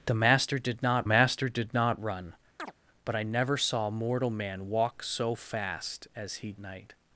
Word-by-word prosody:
The 125 - +2
master 130 +5 +5
did 125 -2 -4
not 125 -4 +2
master 125 +5 +5
did 120 -1 -4
not 115 -3 +1
run, 90 -6 -7 0.7
but 120 - -4
I 110 - 0
never 125 +6 0
saw 110 -4 +1
mortal 120 +3 -1
man 100 -3 -6
walk 115 +3 -1
so 115 -1 -2
fast - - -6
as - - -7
he 105 -2 -10
night. 95 -2 -14
115 Hz, 170 wpm, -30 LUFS, 105-125 Hz, 0.7 s, master